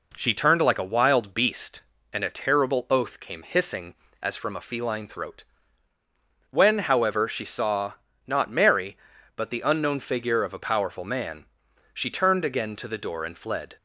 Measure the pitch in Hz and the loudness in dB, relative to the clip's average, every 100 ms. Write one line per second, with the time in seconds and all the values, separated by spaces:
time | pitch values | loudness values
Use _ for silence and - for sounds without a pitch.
0 | _ - 120 107 151 165 143 110 95 113 | _ -4 -2 2 4 6 4 2 0 4
1 | 131 135 104 - 123 - - - _ _ | 6 4 2 -2 -2 -2 -8 -12 _ _
2 | _ 104 98 - - 147 131 131 - 131 | _ -6 -6 -4 0 2 2 0 2 0
3 | 113 - - 85 - 180 180 98 85 _ | 0 -8 -14 -14 -2 0 0 -6 -10 _
4 | _ _ 101 - 107 95 - 117 117 110 | _ _ -6 -4 -6 -6 -8 -6 -4 -4
5 | 104 - 78 - - _ _ _ _ _ | -8 -10 -10 -12 -20 _ _ _ _ _
6 | _ _ _ _ _ 139 202 214 165 131 | _ _ _ _ _ 4 4 4 2 4
7 | 113 107 113 - 107 - 110 104 101 - | 4 2 -2 -2 -6 -2 0 0 -2 -8
8 | _ _ - 139 - 120 208 107 95 - | _ _ -2 0 0 4 4 4 -2 -12
9 | _ - _ - 113 120 135 156 151 143 | _ -20 _ -6 -4 -2 0 2 2 -2
10 | - 123 120 117 98 95 - 110 95 - | -2 -2 0 0 0 -6 0 0 0 -6
11 | 92 127 92 78 - _ _ _ _ - | -6 -6 -6 -10 -16 _ _ _ _ -8
12 | 156 - 185 185 160 127 110 104 110 107 | -6 2 2 4 0 -2 -4 -6 -8 -6
13 | 98 82 82 82 113 95 76 - | -4 -4 -6 -8 -6 -6 -6 -16